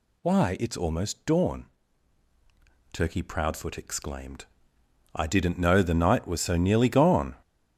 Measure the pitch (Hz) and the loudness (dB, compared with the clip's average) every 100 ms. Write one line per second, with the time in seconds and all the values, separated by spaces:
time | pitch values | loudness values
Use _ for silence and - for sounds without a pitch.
0 | _ _ 165 196 107 92 117 - 85 80 | _ _ 0 2 2 0 -6 -4 -4 -2
1 | 101 - - 165 139 64 62 _ _ _ | -4 -6 0 0 0 -4 -14 _ _ _
2 | _ _ _ _ _ _ _ _ _ - | _ _ _ _ _ _ _ _ _ -4
3 | 82 87 82 - 78 78 85 78 - - | -4 -4 -6 -4 -4 -4 -10 -10 -10 -10
4 | 78 67 67 69 - _ _ _ _ _ | -8 -10 -12 -16 -20 _ _ _ _ _
5 | _ - 80 98 87 87 87 95 87 82 | _ -8 0 0 0 0 4 4 4 2
6 | 85 123 - 85 - 85 90 110 123 135 | 4 2 0 -6 -2 0 2 2 4 4
7 | 165 127 67 - _ _ _ | 4 2 -2 -12 _ _ _